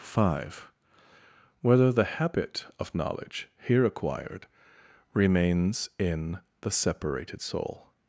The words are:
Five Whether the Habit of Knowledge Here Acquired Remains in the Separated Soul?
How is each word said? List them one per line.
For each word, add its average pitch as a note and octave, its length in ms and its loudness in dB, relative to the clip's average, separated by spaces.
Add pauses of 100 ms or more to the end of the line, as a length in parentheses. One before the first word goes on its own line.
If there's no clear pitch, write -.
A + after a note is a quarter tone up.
Five D#2+ 680 -2 (880)
Whether B2+ 300 6
the A#2+ 120 4
Habit - 640 -4 (140)
of - 160 -8
Knowledge - 540 -6 (140)
Here B2 220 2
Acquired C#2 600 -6 (680)
Remains F2+ 840 4
in E2+ 420 -4 (220)
the G#2 100 -4
Separated - 720 -4
Soul? - 520 -8 (160)